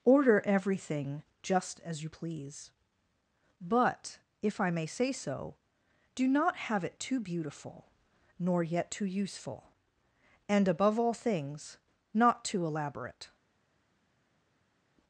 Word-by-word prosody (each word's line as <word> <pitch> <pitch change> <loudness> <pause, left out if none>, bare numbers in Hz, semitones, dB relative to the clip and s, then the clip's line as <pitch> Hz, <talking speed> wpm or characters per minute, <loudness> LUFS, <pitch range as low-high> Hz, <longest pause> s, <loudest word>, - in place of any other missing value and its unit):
Order 250 -4 +8
everything 180 -8 0 0.2
just 185 -1 0
as 165 -3 -7
you 160 - -7
please; 155 -3 -10 0.9
but, 235 +7 +1 0.2
if 210 0 -1
I 185 -3 +3
may 165 -2 -2
say 245 +11 -1
so, 260 -1 -7 0.6
do 260 - +1
not 300 +7 +4
have 215 - -2
it - - -8
too 265 0 -1
beautiful, 170 - -8 0.5
nor 175 -1 +2
yet 170 +1 -2
too 205 - -3
useful, 195 +1 -6 0.7
and, 200 -1 +4
above 205 +5 +4
all 235 0 +3
things, 155 - -4 0.3
not 235 +1 +5
too 190 -6 -1
elaborate. 150 -3 -6
195 Hz, 115 wpm, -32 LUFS, 165-230 Hz, 0.9 s, Order